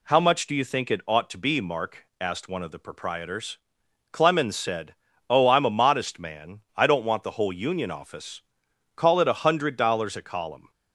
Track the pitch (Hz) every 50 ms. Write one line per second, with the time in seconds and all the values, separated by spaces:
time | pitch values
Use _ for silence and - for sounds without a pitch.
0 | _ - 147 160 175 175 170 - - - 147 139 131 - - 131 127 - 113 95
1 | - - 110 117 113 _ - 95 87 139 156 135 98 85 82 82 90 - - -
2 | _ _ _ _ 92 90 90 - - - 92 92 87 80 78 78 _ - 73 -
3 | - 92 87 85 85 82 92 110 - - - _ _ _ _ _ _ _ _ _
4 | _ _ - - 160 170 185 170 135 107 95 - - - 90 82 80 76 _ _
5 | _ _ _ _ _ _ 120 135 131 123 127 143 143 117 107 110 120 139 143 131
6 | 104 - - - 85 80 76 76 76 85 98 107 _ _ _ - 120 143 147 131
7 | 110 110 110 104 _ 98 - - 107 98 92 87 104 147 185 175 127 92 80 73
8 | 71 - - 78 - - - - _ _ _ _ _ _ _ _ _ _ _ -
9 | 160 170 170 180 170 135 113 - - 160 165 151 147 151 127 120 120 113 113 110
10 | 110 101 - 92 - - - 90 82 80 73 65 _ _ _ _ _ _